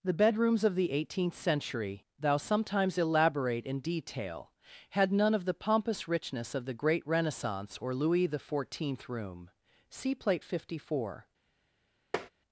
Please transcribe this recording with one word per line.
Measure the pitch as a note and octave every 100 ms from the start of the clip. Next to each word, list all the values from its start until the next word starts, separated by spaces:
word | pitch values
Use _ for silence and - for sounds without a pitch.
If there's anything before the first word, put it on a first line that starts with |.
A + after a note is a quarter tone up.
The | F#3
bedrooms | E3 G#3+ G#3+ A#3 A3+
of | G#3
the | F3+ F#3
eighteenth | C#3+ D#3 - F3+
century, | - F#3 D3 - A#2+ G2+ G2+ _ _
thou | D3 D3
sometimes | - G#3+ G#3+ G3+ F#3+ F3+
elaborate | E3 D#3+ D#3+ C#3+ B2+ A#2+ B2
in | C3+
detail, | D3 E3+ - C3 G2 E2 - _ - - -
had | G3+ F#3+
none | G3+ G#3+
of | G#3+
the | F3+
pompous | E3+ - A3 A3 G#3+ -
richness | E3+ - B2+ A#2
of | C#3
the | B2
great | A#2 D3+ E3+
Renaissance | - D#3+ E3 - A#2 G2 G#2 -
or | B2+
Louis | B2+ D#3 F3
the | F3+ C#3+
Fourteenth | - D3 B2+ - D3+ C3 -
room | A#2+ G2+ F2 F2 _ _ _ _
(see | - C4
Plate | C4+ G#3+ F3+
fifty | - E3+ - D#3+
four). | - D3 A2 E2 - _ _ _ _ _ _ _ _ - - _ _